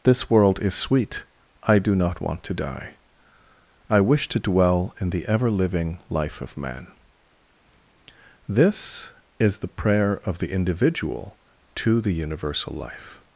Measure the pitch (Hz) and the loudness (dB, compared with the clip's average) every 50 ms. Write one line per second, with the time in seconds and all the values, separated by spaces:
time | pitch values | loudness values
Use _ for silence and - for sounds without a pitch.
0 | _ 127 127 - - - 117 110 104 98 95 - - 98 - - - - 131 135 | _ 4 4 4 2 4 4 6 6 6 4 2 -2 0 0 0 0 2 2 0
1 | 107 - - - - _ _ _ _ _ _ _ - - 107 101 95 107 101 92 | 0 -2 -8 -12 -12 _ _ _ _ _ _ _ 2 4 4 4 4 2 2 2
2 | 90 87 82 - 85 82 80 - - - 92 87 78 69 65 67 - - - _ | 2 0 -2 -4 -6 -6 -6 -6 -6 -8 -6 -4 -4 -6 -8 -10 -12 -14 -18 _
3 | _ _ _ _ _ _ _ _ _ _ _ _ _ _ _ _ _ _ 110 101 | _ _ _ _ _ _ _ _ _ _ _ _ _ _ _ _ _ _ 4 4
4 | 98 110 147 147 - - - 113 - 104 90 92 90 90 90 90 90 - - - | 4 4 2 2 0 -4 -4 -2 -2 2 4 4 4 4 4 2 0 -4 -6 -4
5 | 95 90 90 87 - - 107 110 123 117 107 95 92 90 90 85 82 82 82 - | -4 -2 -2 -2 -2 0 0 0 2 0 0 0 0 0 0 -2 -2 -2 -6 -8
6 | - - 87 80 76 76 - - 65 - - 73 69 65 62 65 - - - _ | -10 -6 -4 -2 -2 -4 -6 -10 -12 -12 -10 -8 -8 -8 -8 -10 -14 -18 -20 _
7 | _ _ _ _ _ _ _ _ _ _ _ _ _ _ _ _ _ _ _ _ | _ _ _ _ _ _ _ _ _ _ _ _ _ _ _ _ _ _ _ _
8 | _ - _ - - - _ _ _ - 98 110 160 202 214 - - - - - | _ -20 _ -20 -20 -20 _ _ _ -2 2 4 4 4 2 0 -4 -2 -2 -4
9 | - - - - _ _ _ _ 113 104 101 - - 95 _ - - 107 104 104 | -6 -8 -16 -20 _ _ _ _ 0 0 0 -2 -8 -10 _ -4 0 2 2 2
10 | 101 101 101 - - 101 85 - 90 - - 95 90 90 87 90 120 165 170 - | 2 0 -2 -2 -4 -6 -4 -4 -4 -4 -2 -2 0 -2 0 2 0 0 0 -2
11 | - 71 60 57 - - - _ _ _ _ _ _ _ _ - - 113 113 117 | -6 -6 -6 -8 -10 -14 -18 _ _ _ _ _ _ _ _ -4 0 0 0 2
12 | 107 107 90 82 78 76 78 76 - 73 73 - - - 73 73 67 - - - | 2 0 -2 -2 -2 -4 -6 -6 -6 -6 -4 -6 -6 -6 -8 -10 -10 -12 -14 -16
13 | - - - - _ _ _ | -18 -20 -20 -20 _ _ _